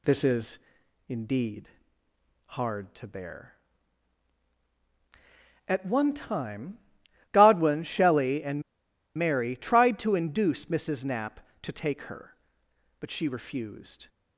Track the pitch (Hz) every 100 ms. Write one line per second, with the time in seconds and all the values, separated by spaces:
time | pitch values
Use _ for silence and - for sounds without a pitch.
0 | - 139 139 120 110 - _ _ _ _
1 | - 120 110 131 113 101 - _ _ _
2 | _ _ _ _ _ - 120 104 98 -
3 | 107 101 90 - 127 _ _ _ _ _
4 | _ _ _ _ _ _ _ _ _ _
5 | _ - _ - _ _ - 190 190 247
6 | 294 285 - 190 113 104 147 220 _ _
7 | - _ _ 202 214 190 156 147 165 -
8 | 180 151 131 143 143 143 - _ _ _
9 | _ 156 170 135 120 127 - 233 247 214
10 | 220 190 165 147 196 135 - 160 - 135
11 | 135 120 107 - _ _ - - 156 139
12 | - - - _ _ _ _ _ _ _
13 | - - 156 123 - 139 110 104 - -
14 | - _ _